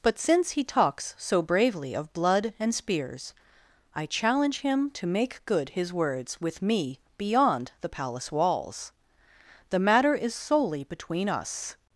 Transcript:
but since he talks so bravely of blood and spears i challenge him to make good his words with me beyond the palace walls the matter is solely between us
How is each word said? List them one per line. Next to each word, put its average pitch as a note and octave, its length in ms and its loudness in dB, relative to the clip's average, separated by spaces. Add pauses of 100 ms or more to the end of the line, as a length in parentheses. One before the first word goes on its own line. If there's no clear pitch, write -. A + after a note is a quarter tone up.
but A3+ 140 2
since E4+ 340 4
he C#4+ 120 -2
talks - 540 0
so - 240 2
bravely E3+ 520 2
of D#3 200 -4
blood F#3+ 460 2
and A3 140 0
spears C#3+ 600 -4 (600)
i D#3 120 -6
challenge C4+ 560 0
him C#4 300 0
to - 140 -8
make G3+ 400 -2
good D3+ 240 0
his F3+ 240 -4
words C#3+ 480 -4
with E3 220 -4
me F#3 380 -2 (180)
beyond G#3 640 2
the E3+ 80 -6
palace B2 420 -8
walls D3+ 600 -2 (760)
the F#3 100 0
matter A#3 340 4
is A#3 220 -2
solely F#3+ 480 0
between F3+ 460 -4
us - 480 -6 (200)